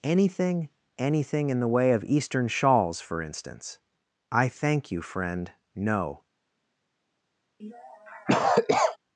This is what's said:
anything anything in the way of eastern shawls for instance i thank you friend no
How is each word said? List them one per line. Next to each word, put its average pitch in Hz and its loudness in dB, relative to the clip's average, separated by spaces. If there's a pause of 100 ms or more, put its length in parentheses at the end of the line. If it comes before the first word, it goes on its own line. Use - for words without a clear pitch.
anything 180 0 (280)
anything 147 0
in 123 0
the 120 0
way 123 4
of 113 2
eastern 135 0
shawls 110 2
for 82 -6
instance 69 -12 (540)
i 123 2
thank 147 -2
you 85 -6
friend 90 -6 (240)
no 95 -4 (3000)